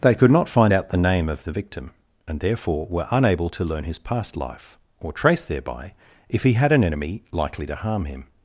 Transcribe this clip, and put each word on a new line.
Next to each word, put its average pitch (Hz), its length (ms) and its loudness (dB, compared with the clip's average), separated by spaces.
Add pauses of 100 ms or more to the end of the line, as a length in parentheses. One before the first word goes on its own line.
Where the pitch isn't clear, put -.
They 123 140 6
could 123 160 6
not 165 180 4
find 110 240 6
out 95 180 2
the - 80 0
name 87 320 2
of 76 140 -6
the 82 80 -6
victim, 76 420 -8 (360)
and 78 120 -6
therefore 82 480 -2
were 85 220 -4
unable 98 400 2
to - 140 -4
learn 78 200 -4
his 78 140 -6
past - 380 -6
life, - 420 -12 (220)
or - 120 -8
trace 165 340 0
thereby 65 480 -8 (340)
if - 140 -2
he 131 100 4
had 139 200 2
an 135 120 6
enemy 78 380 -4 (100)
likely 76 340 -4
to 73 100 -8
harm 104 280 -4
him. 67 220 -12 (180)